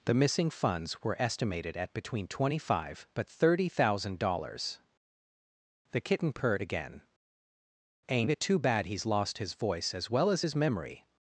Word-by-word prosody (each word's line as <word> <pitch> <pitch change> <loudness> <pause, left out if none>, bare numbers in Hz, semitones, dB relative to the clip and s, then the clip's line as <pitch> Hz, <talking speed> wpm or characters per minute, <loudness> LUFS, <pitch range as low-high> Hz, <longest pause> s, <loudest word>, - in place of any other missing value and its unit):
The - - +4
missing 145 +6 +4
funds 85 - -2
were - - -2
estimated 85 -3 -1
at 90 +1 -5
between 110 -3 -5
twenty 135 - 0
five 155 - -2
but - - -4
thirty 175 +3 +4
thousand 100 - +1
dollars. - - -2 1.1
The - - 0
Kitten 175 -7 +1
purred 100 -3 +1
again: 100 - -5 1.1
"Ain't 125 +1 +3
it 150 -1 +2
too 195 +4 +3
bad 115 - +2
he's 100 0 -4
lost 105 -2 0
his - - -5
voice 85 - -1
as 95 +3 -5
well 125 - +4
as 175 -5 +2
his 165 -4 -1
memory 120 - -1
115 Hz, 160 wpm, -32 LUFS, 95-155 Hz, 1.1 s, The